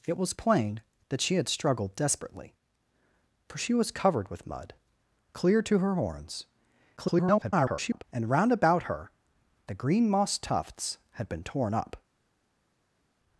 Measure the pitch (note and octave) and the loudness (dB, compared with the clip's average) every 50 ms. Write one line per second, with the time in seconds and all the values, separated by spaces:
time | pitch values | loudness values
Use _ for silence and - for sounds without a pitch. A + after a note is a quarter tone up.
0 | _ - - - F#3 F3 - - - A3+ A3 C#3 A2 G#2 G#2 A2 _ _ _ _ | _ -4 -2 -2 -2 -4 -4 -2 2 4 4 4 2 0 -4 -8 _ _ _ _
1 | _ _ C#3 C3 - - F#3 F3+ C3+ - - - - D#3 C3 A2 G2+ G2 - - | _ _ -4 -2 0 0 0 0 0 0 -4 0 0 0 2 2 -2 -6 -2 -2
2 | D3+ C#3+ - - - - - - - - _ _ _ _ _ _ _ _ _ _ | -2 -2 -2 -2 -6 -14 -14 -14 -16 -16 _ _ _ _ _ _ _ _ _ _
3 | _ _ _ _ _ _ _ _ _ _ - D3 - - A#3+ A#3+ G#3+ - - - | _ _ _ _ _ _ _ _ _ _ -8 -8 -2 0 2 2 0 0 -4 2
4 | - G3 E3 A#2 F#2+ - F2+ - - - - C2 - - - _ _ _ _ _ | 2 2 4 2 -2 -4 -10 -12 -10 -10 -10 -10 -12 -16 -20 _ _ _ _ _
5 | _ _ _ _ _ _ - - - F3+ G3+ A3+ G#3+ - G#3+ F3+ F#3 G3 G3 F3 | _ _ _ _ _ _ -8 0 2 4 4 4 2 2 2 2 2 2 0 0
6 | A#2+ F2+ D2+ D2 D2+ - - - - _ _ _ _ _ _ _ _ _ _ - | 0 -2 -4 -8 -12 -12 -14 -14 -14 _ _ _ _ _ _ _ _ _ _ -6
7 | - F#3 - E3+ F3 F3+ G3+ G#3+ - G#2 - D#3+ C#3 - - - - - A#3 - | -4 0 2 2 4 4 4 2 2 2 2 2 2 2 0 -4 -2 -4 -6 -6
8 | - _ - A#2+ A2+ A2 C3 D3+ G3+ B3 B3 G#3+ - D#3+ F3 E3+ - - F2 D2 | -8 _ -6 -4 0 2 2 2 4 2 2 4 4 4 4 2 0 -4 -6 -6
9 | D#2+ - _ _ _ _ _ _ _ _ _ _ _ - G2+ F#2+ - C3 F3 A3+ | -6 -16 _ _ _ _ _ _ _ _ _ _ _ -12 -10 -4 0 0 2 4
10 | A#3 G#3+ G2 G3 G3+ - - - - - B2+ F2+ D2+ - - - - - - _ | 4 4 4 2 2 0 -2 -6 -2 -2 -2 -2 -2 -4 -12 -10 -10 -10 -10 _
11 | _ _ _ - A2 - G2+ D#2+ F2 - - C#3+ B2 G2+ G#2+ G#2+ - - - - | _ _ _ -10 -8 -6 -6 -8 -8 -6 -4 -2 -2 0 0 -2 -4 -4 -14 -20
12 | _ _ _ _ _ _ _ _ _ _ _ _ _ _ _ _ _ _ _ _ | _ _ _ _ _ _ _ _ _ _ _ _ _ _ _ _ _ _ _ _
13 | _ _ _ _ _ _ _ | _ _ _ _ _ _ _